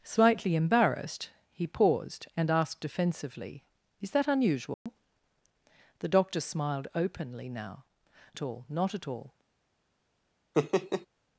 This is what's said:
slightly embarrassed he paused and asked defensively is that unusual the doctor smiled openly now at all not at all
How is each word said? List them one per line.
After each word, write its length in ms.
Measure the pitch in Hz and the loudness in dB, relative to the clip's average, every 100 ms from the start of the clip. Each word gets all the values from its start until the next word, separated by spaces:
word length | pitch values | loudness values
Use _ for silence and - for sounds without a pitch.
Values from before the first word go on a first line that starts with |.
slightly 520 | - - 226 226 190 | -2 6 6 6 2
embarrassed 720 | 160 165 233 180 123 - - - _ _ | 2 4 4 4 2 -6 -10 -14 _ _
he 160 | - 170 | -8 -6
paused 600 | - 202 127 - - - | 4 4 4 -2 -12 -8
and 140 | - 160 | -2 2
asked 320 | 160 156 - | 2 0 -4
defensively 840 | 151 - 175 160 139 - 95 143 _ _ _ _ | -8 0 0 0 -8 -10 -12 -12 _ _ _ _
is 100 | 196 | -2
that 160 | 285 285 | 0 2
unusual 680 | 277 233 135 - - - _ _ _ _ _ _ _ _ _ _ _ | 2 2 2 -2 -10 -10 _ _ _ _ _ _ _ _ _ _ _
the 100 | 170 | 2
doctor 320 | 190 185 170 | 2 2 -4
smiled 460 | - 160 147 139 135 | -4 -4 -2 -4 -4
openly 540 | 165 180 - 135 120 123 | -2 -2 -4 -10 -8 -8
now 360 | 120 107 135 _ _ _ - - | -8 -10 -12 _ _ _ -20 -20
at 100 | - | -8
all 240 | 143 113 127 | -6 -6 -6
not 260 | 151 190 | -2 -2
at 120 | 190 - | -2 -8
all 280 | 117 135 _ _ _ _ _ _ _ _ _ _ _ _ 160 147 190 - 190 - _ _ | -10 -12 _ _ _ _ _ _ _ _ _ _ _ _ -2 0 -2 -2 -6 -6 _ _